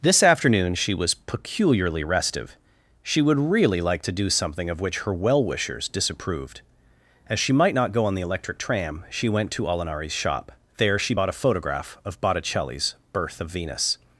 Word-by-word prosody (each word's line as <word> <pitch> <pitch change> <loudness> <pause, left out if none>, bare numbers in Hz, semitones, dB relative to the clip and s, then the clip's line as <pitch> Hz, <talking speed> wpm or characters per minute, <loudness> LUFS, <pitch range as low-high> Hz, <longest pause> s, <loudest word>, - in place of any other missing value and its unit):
This 185 +3 +8
afternoon 110 - +6
she 95 +3 0
was 85 -1 +2
peculiarly 85 -4 0
restive. 90 +4 -1 0.5
She 155 - +2
would 150 0 +4
really 145 - +3
like 85 -1 -1
to - - -3
do 95 +1 -2
something 85 0 +1
of 85 +1 -5
which 95 -2 -2
her 100 - -3
well 120 +10 +3
wishers - - -3
disapproved. 65 -1 -4 0.7
As - - 0
she - - +2
might 135 - +5
not 125 -2 +1
go 115 -2 +2
on 100 - 0
the 95 - -3
electric 85 - -5
tram, 75 +3 -3
she 120 - -1
went 105 -2 0
to - - -3
Alinari's 80 -3 -4
shop. - - -3 0.2
There 100 -2 +3
she 125 - 0
bought 95 -4 +1
a - - -9
photograph - - -1
of - - -10
Botticelli's 70 +1 -1 0.2
"Birth - - -4
of 80 - -6
Venus." 85 -4 -1
95 Hz, 180 wpm, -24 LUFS, 85-115 Hz, 0.7 s, This